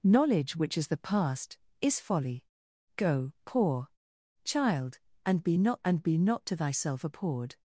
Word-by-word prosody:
Knowledge 205 - +5
which 160 0 -1
is 155 - -1
the 160 - -1
Past 165 -7 -2 0.2
is 280 +1 +3
folly. 135 - -2 0.5
Go, 140 -8 0
Poor, 155 - +1 0.5
child, 170 - 0 0.3
and 185 -4 +3
be 175 0 +3
not 235 +6 +2
and 175 -3 +2
be 165 -1 +2
not 225 +6 +2
to 190 - -2
thyself 145 -3 -1
abhorred. 145 -6 -4
165 Hz, 145 wpm, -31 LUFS, 140-200 Hz, 0.5 s, Knowledge